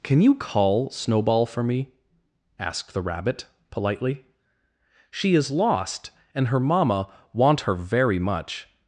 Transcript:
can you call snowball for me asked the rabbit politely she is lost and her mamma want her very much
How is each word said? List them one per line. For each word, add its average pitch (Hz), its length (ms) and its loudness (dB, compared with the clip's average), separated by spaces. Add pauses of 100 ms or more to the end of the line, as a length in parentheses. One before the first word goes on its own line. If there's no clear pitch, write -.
can 139 180 4
you 269 140 6
call 107 540 0
snowball 113 560 2
for 120 180 -6
me 127 280 -2 (640)
asked - 360 -8
the 95 80 -4
rabbit 90 440 -6 (240)
politely 123 560 -4 (840)
she 185 260 0
is 139 160 2
lost 160 600 -2 (220)
and 131 160 0
her 131 100 0
mamma 131 500 0 (240)
want 139 280 4
her 98 140 0
very 95 440 0
much 90 500 -6 (180)